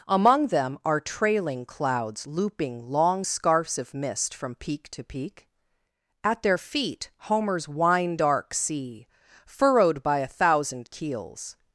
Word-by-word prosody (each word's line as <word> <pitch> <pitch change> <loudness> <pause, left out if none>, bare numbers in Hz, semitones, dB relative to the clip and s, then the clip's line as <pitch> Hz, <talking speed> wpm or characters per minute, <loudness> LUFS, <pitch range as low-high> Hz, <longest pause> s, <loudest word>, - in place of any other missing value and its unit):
Among 240 +10 +6
them 140 - -1
are 155 -1 +2
trailing 165 - -1
clouds 120 -5 -3
looping 150 - -5
long 175 +7 +2
scarfs 165 -3 +1
of 130 -3 -8
mist 140 0 -3
from 130 -3 -8
peak 150 +3 -8
to - - -12
peak; 145 +7 -11 0.8
at 225 +2 0
their 190 -4 +4
feet 280 - -4
Homer's 200 -7 -1
"wine 170 +3 +2
dark 150 -3 +1
sea," 125 -7 -3 0.4
furrowed 225 - +4
by 145 -1 +2
a 135 - -3
thousand 145 -9 +1
keels 150 -6 -9
155 Hz, 135 wpm, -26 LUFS, 140-190 Hz, 0.8 s, Among